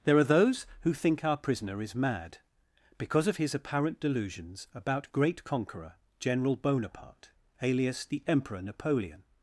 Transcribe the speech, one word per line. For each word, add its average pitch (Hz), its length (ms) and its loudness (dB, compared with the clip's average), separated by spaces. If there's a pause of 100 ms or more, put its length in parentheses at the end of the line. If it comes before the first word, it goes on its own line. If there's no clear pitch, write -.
There 147 140 6
are 151 60 8
those 180 420 4 (160)
who 165 120 2
think 160 300 0
our 151 140 2
prisoner 104 440 -2
is 107 120 -6
mad, 113 460 -2 (580)
because 156 300 0
of 208 100 0
his 151 160 -2
apparent 143 460 -2
delusions 95 760 -4
about 135 400 -6
great 147 320 0
conqueror, 95 520 -6 (240)
General 127 360 0
Bonaparte, - 760 -4 (300)
alias 127 440 0
the - 220 -6
Emperor 135 340 0
Napoleon. 98 600 -4 (200)